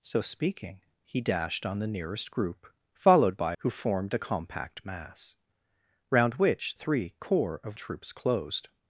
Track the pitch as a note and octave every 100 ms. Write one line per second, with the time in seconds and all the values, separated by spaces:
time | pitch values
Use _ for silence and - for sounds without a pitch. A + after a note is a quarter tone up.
0 | - A#2 - - E3 - F2+ F#2+ _ _
1 | _ B2+ A#2 F#2 E2 - G2 G2+ A2 G2+
2 | E2 G#2 - - F#2 - - _ _ _
3 | G3 F3+ G#2 F#2 E2 F2 B2+ - A#2+ F#2+
4 | G2 A#2 - F#2+ E2+ - C2 - G2 F2+
5 | D2 - - - _ _ _ _ _ _
6 | _ B2+ A#2+ B2+ F#3+ G#2 - - - C#3+
7 | F2 _ - F#3 G2 D#2 A2+ G#2+ - E2
8 | - - B2+ A2+ D2+ - - _